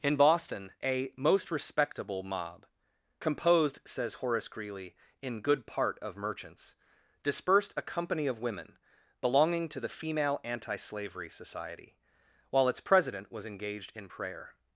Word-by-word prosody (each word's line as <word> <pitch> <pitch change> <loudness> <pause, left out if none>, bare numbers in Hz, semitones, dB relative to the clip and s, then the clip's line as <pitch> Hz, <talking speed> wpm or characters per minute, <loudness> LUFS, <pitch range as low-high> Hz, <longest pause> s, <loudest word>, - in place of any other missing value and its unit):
In 140 +1 +4
Boston, 145 - +5
a 130 0 0
"most 175 +8 +3
respectable" 145 - -1
mob, 90 -3 -6 0.5
composed, 160 -1 +4
says 115 -3 -3
Horace 120 -3 -1
Greeley, 100 -4 -9 0.3
"in 120 -5 -5
good 145 -3 +3
part - - -1
of - - -7
merchants," - - -7 0.5
dispersed 190 +8 +3
a - - -1
company 170 -3 -2
of 125 -5 -1
women 115 -6 -5 0.4
belonging 160 +6 +4
to 140 - -7
the 115 - -4
Female 150 -3 0
Anti 120 -1 -4
Slavery 100 -5 -7
Society, - - -10 0.5
while 135 -1 +5
its - - -3
President 135 - +4
was 110 -2 -8
engaged 105 -1 -7
in 105 -3 -11
prayer. 95 - -9
130 Hz, 140 wpm, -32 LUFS, 105-150 Hz, 0.5 s, Boston